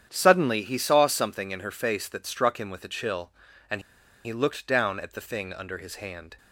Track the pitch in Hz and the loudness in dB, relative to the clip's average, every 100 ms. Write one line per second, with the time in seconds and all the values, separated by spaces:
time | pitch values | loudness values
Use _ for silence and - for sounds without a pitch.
0 | _ - 185 185 139 110 101 127 - 147 | _ 6 8 8 6 0 -2 -4 4 6
1 | 147 - 110 101 98 95 101 - 120 101 | 6 2 -2 -2 -6 -6 -8 -4 -2 -2
2 | - - - - 120 - 104 92 98 - | -4 -10 -10 0 0 0 -10 -10 -10 -6
3 | 117 92 87 _ - - _ 104 - _ | -4 -6 -8 _ -20 -20 _ -8 -8 _
4 | _ _ 117 113 143 - - 127 107 98 | _ _ -10 -2 -2 -2 0 2 2 -2
5 | 92 - - 113 92 92 95 92 92 - | -8 -12 -8 -8 -6 -10 -10 -10 -10 -12
6 | 101 85 82 - _ | -12 -12 -16 -20 _